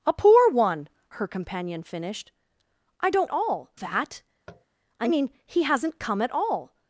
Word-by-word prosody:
"A 320 - +3
poor 455 +7 +8
one," 180 - +1 0.2
her 205 - -6
companion 180 -3 -8
finished. 175 +4 -9 0.7
"I 370 - +2
don't 380 -2 +1
all 440 0 -2
that! - - -4 0.8
I - - -1
mean 280 -6 +1 0.2
he 345 0 0
hasn't 305 +2 0
come 210 -1 -3
at 245 - -1
all. 435 +1 -2
255 Hz, 150 wpm, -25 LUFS, -, 0.8 s, poor